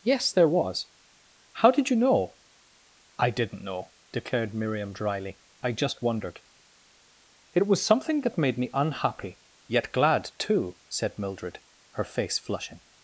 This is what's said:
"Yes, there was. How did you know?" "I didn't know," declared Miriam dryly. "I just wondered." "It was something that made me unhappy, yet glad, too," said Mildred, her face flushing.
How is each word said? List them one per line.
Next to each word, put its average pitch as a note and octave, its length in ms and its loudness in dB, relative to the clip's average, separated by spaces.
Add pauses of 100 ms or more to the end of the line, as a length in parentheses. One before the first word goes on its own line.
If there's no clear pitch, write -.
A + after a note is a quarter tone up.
"Yes, B3 280 2
there E3+ 160 6
was. C#3+ 400 0 (640)
How - 160 6
did C4 200 2
you C4 60 2
know?" A3 400 2 (840)
"I B2 100 2
didn't G#2 340 -4
know," F#2 280 -8 (200)
declared A#2 420 -4
Miriam G#2+ 400 -4
dryly. G2 460 -6 (220)
"I B2 100 -2
just B2 320 -4
wondered." A2 400 -4 (1120)
"It G3 140 4
was G3 140 4
something C4 400 2
that - 160 -2
made B2+ 200 2
me B2 140 -2
unhappy, C3+ 680 -2 (280)
yet A#2 240 0
glad, C3+ 460 2
too," B2 380 0 (120)
said - 300 -4
Mildred, G2 420 -6 (320)
her G#2+ 120 -4
face - 340 -2
flushing. - 420 -6 (240)